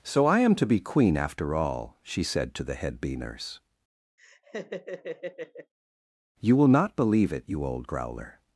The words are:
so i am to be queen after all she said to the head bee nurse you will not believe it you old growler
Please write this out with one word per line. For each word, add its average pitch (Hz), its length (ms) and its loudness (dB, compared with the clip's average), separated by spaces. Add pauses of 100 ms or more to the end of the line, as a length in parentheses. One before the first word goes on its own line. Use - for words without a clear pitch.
so 143 220 2
i 180 140 4
am 233 160 6
to - 100 0
be 110 140 2
queen 101 380 4
after 73 380 -4
all 65 460 -4
she - 220 -6
said 64 320 -4
to - 80 -8
the 65 100 -6
head 64 260 -8
bee 67 160 -6
nurse 58 440 -12 (2750)
you 120 160 4
will 143 120 6
not 156 280 4
believe 107 360 4
it 65 140 -8
you 73 180 -4
old 62 220 -6
growler 60 540 -10 (140)